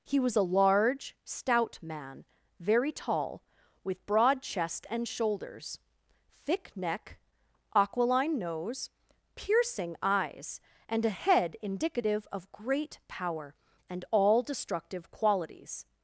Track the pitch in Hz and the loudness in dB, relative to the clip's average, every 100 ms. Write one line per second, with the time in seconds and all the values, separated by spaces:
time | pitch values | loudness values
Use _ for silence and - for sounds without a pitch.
0 | - 277 254 214 185 185 196 196 226 277 | 0 2 4 2 2 4 6 6 4 0
1 | - _ - - - 240 226 - 160 156 | -10 _ -14 -8 0 2 0 -6 -10 -8
2 | 135 135 - _ _ _ 175 226 285 - | -10 -14 -18 _ _ _ 2 2 2 -4
3 | - 165 127 - _ _ _ _ 190 185 | -2 0 -2 -8 _ _ _ _ -6 -6
4 | - 214 240 269 - 190 165 - - 233 | 0 4 4 2 -4 -4 -4 -6 -6 -4
5 | 233 - 220 202 147 107 - - _ _ | -4 0 0 0 -6 -10 -14 -16 _ _
6 | _ _ _ _ - 381 - 196 175 165 | _ _ _ _ -2 -2 -4 -6 -4 -4
7 | - - _ _ _ _ _ 202 196 240 | -8 -20 _ _ _ _ _ 0 2 2
8 | 240 254 302 294 175 160 180 262 - _ | 2 2 2 0 -2 -4 -6 -8 -12 _
9 | _ _ _ - - 440 480 - 175 165 | _ _ _ -12 2 2 2 -4 -6 -4
10 | 196 196 165 - 165 - _ _ - 226 | 0 2 0 -6 -14 -14 _ _ -4 0
11 | 220 185 370 311 175 170 208 190 320 - | 0 0 4 4 4 -4 -6 -2 -2 -2
12 | 214 214 - 196 - - 220 277 302 - | -2 -2 -4 -10 -10 -12 -4 -2 -4 -12
13 | - - 180 160 143 _ _ _ _ 180 | -16 -6 -4 -4 -10 _ _ _ _ -10
14 | - 214 196 226 247 277 - 170 _ 180 | 0 4 6 4 2 -8 -4 -6 _ -10
15 | - - 214 196 160 - - - - _ | -10 0 2 2 -2 -10 -16 -16 -18 _